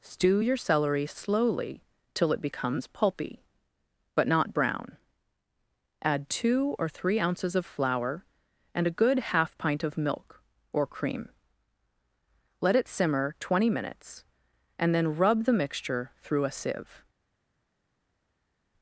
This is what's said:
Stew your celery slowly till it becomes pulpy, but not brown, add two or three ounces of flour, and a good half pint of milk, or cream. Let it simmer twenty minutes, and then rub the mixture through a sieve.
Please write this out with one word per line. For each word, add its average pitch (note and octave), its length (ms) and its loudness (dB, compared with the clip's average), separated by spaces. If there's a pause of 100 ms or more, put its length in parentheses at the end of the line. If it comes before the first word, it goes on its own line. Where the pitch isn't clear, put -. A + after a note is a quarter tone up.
Stew F#3+ 400 2
your A#3+ 180 0
celery D3 480 2
slowly - 760 -2 (300)
till D#3+ 180 2
it - 100 0
becomes C3 460 -4
pulpy, - 560 -2 (720)
but B2+ 120 4
not D#3+ 260 2
brown, - 440 -2 (1040)
add C#3+ 280 -2
two C4+ 500 0
or E3 80 0
three F#3+ 320 -2
ounces F3+ 360 -2
of F3+ 100 0
flour, B2+ 600 -2 (480)
and F3 140 0
a E3+ 40 2
good B3 280 4
half E3 380 0
pint D3 260 0
of D3+ 140 -4
milk, - 440 -4 (300)
or D3 160 0
cream. - 420 -6 (1300)
Let F#3 140 4
it B3+ 120 2
simmer D3 520 0
twenty G3+ 300 2
minutes, - 540 -6 (540)
and E3+ 180 2
then D#3+ 220 0
rub A3 260 4
the B3 100 2
mixture C#3 580 -4 (100)
through C#3+ 240 0
a C3+ 60 -4
sieve. - 520 -8 (1800)